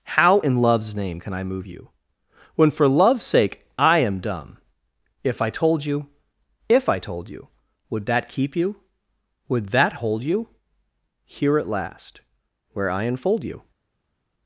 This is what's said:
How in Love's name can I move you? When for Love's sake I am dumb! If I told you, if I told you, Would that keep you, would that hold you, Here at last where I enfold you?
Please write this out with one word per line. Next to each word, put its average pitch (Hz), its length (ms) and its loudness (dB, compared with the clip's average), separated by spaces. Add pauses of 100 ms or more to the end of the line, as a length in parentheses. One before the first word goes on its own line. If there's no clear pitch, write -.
How 180 360 4
in 127 220 2
Love's 113 340 2
name 95 240 -4
can 98 140 -10
I 92 100 -6
move 95 240 -8
you? 110 260 -16 (640)
When 156 160 4
for 147 160 2
Love's 190 380 4
sake - 420 0 (100)
I 160 220 4
am 101 220 0
dumb! 87 380 -8 (640)
If - 180 -2
I 110 100 0
told 160 340 0
you, 147 240 -4 (600)
if 254 200 4
I 98 100 0
told 90 300 -8
you, - 200 -16 (400)
Would 107 180 -6
that 120 220 0
keep 139 280 -4
you, 185 240 -4 (680)
would 120 200 -2
that 135 260 2
hold 113 300 -4
you, 196 260 -4 (720)
Here 143 340 0
at 98 100 -2
last - 540 -8 (520)
where 98 160 -2
I 98 140 -2
enfold 135 400 -2
you? - 220 -12 (800)